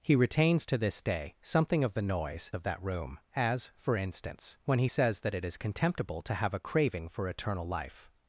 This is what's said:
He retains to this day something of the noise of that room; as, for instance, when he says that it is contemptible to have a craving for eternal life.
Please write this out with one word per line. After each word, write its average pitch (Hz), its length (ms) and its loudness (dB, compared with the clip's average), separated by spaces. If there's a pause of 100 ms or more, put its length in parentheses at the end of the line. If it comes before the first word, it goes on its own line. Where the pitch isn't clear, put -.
He 151 120 6
retains 156 500 4
to 127 140 0
this 107 200 0
day 80 440 -4
something 160 400 4
of 113 100 0
the 110 80 0
noise 85 520 -2
of 87 120 -8
that 87 180 -4
room; 85 360 -4 (160)
as, 123 440 0
for 120 180 0
instance, - 680 -6
when 131 140 2
he 127 100 2
says 117 340 2
that 101 160 -2
it 90 80 -2
is 87 120 -4
contemptible 107 680 -2
to - 120 -6
have 95 200 0
a 98 60 -4
craving 87 500 -2
for 95 180 -4
eternal 90 380 -4
life. 82 440 -8 (180)